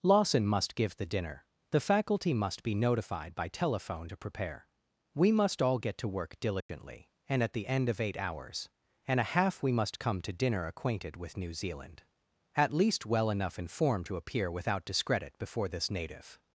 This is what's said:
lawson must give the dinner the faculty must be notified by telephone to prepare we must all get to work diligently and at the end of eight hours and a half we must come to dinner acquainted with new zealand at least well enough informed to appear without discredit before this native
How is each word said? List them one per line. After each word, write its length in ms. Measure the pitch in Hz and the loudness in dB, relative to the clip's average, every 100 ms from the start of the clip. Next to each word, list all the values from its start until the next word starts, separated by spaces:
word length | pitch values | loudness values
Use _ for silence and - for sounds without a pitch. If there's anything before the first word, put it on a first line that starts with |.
lawson 440 | 180 202 208 120 104 | 8 8 8 4 6
must 260 | 101 - | 4 2
give 240 | - 107 - | 0 0 0
the 80 | |
dinner 400 | 90 98 82 69 _ _ _ | -2 -2 -2 -8 _ _ _
the 100 | 151 | 0
faculty 540 | - 202 - 208 180 | 4 2 2 0 2
must 300 | 120 98 - | 2 0 -2
be 100 | 117 | -2
notified 640 | 104 120 117 - 87 78 | 2 2 2 0 -6 -6
by 120 | 85 85 | -6 -6
telephone 600 | - 170 107 - 82 85 | -2 -2 -2 -4 -8 -8
to 100 | 90 | -10
prepare 520 | 104 - 90 71 _ _ _ _ _ | -10 -6 -6 -6 _ _ _ _ _
we 200 | 139 190 | 2 4
must 280 | 220 202 - | 4 2 2
all 160 | 127 127 | 2 2
get 200 | 107 - | -2 -4
to 100 | 107 | -4
work 280 | 95 82 - | -4 -6 -4
diligently 720 | 113 95 - 80 67 58 - _ - | -2 -2 -6 -12 -12 -16 -18 _ -2
and 140 | 135 | 0
at 100 | 117 | 0
the 140 | 117 104 | -2 -2
end 220 | 135 123 | 0 0
of 100 | 110 | 0
eight 180 | 107 101 | -2 -2
hours 520 | 95 78 65 - - _ _ _ | -4 -6 -8 -10 -12 _ _ _
and 140 | - 127 | 0 0
a 140 | 113 | 2
half 300 | 175 190 - | 2 2 0
we 100 | 139 | 0
must 260 | 120 107 - | 2 0 -2
come 220 | 123 98 | -2 -2
to 100 | 95 | -4
dinner 360 | 90 131 101 82 | -2 0 0 -2
acquainted 500 | - 131 107 85 85 | -4 -4 -2 -6 -8
with 180 | 85 | -8
new 200 | - 87 | -6 -6
zealand 480 | 80 92 71 - - _ _ _ _ _ | -4 -6 -6 -12 -18 _ _ _ _ _
at 180 | - 147 | 2 2
least 340 | 147 220 - 107 | 4 2 2 0
well 220 | 113 110 | 2 4
enough 300 | 101 92 - | 2 -2 -4
informed 480 | 87 - 151 104 | -8 0 2 2
to 120 | 87 90 | -2 -6
appear 340 | - 120 90 | -4 -2 0
without 340 | 87 98 98 | -2 -2 -2
discredit 540 | - 98 - 117 - _ | -2 -4 0 -2 -2 _
before 280 | 101 117 98 | -6 -2 -2
this 240 | 90 - | -2 -4
native 520 | 95 80 69 - - _ | -4 -4 -10 -16 -20 _